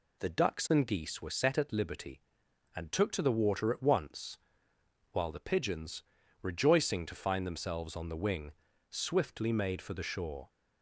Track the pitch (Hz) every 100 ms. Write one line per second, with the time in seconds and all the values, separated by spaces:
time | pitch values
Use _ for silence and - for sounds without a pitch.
0 | _ _ 90 85 170 - - 156 123 92
1 | 78 - 78 - 131 147 147 107 104 -
2 | - 65 _ _ _ _ _ - 82 -
3 | 208 - 143 113 104 98 110 123 131 113
4 | 73 - - - _ _ _ _ _ _
5 | _ 98 82 76 - 185 123 82 80 -
6 | _ _ _ _ 92 87 135 170 - 92
7 | 82 - 95 95 92 85 92 85 82 85
8 | 82 82 101 87 73 - _ _ _ -
9 | - 180 151 - 113 113 95 92 - 90
10 | 92 - 82 69 65 _ _ _